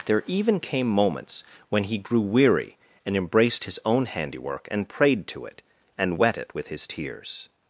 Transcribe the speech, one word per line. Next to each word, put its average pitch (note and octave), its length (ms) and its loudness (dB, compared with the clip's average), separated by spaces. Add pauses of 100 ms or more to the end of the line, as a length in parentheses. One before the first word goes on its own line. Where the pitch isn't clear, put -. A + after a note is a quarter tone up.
There G#2+ 200 2
even G3+ 340 0
came B2+ 300 -2
moments G2 540 0 (260)
when G#2 140 2
he G#2+ 160 -4
grew A#2 220 2
weary G2+ 540 4 (300)
and G2 100 -2
embraced G#2 500 2
his - 200 -8
own A#2+ 220 2
handiwork C#2 640 -8
and G2+ 180 -4
prayed C3+ 380 2
to B1 180 -10
it - 160 -18 (340)
and F2+ 240 0
wet A2+ 220 2
it - 160 -12
with D2+ 140 -6
his - 200 -8
tears. - 640 -10 (220)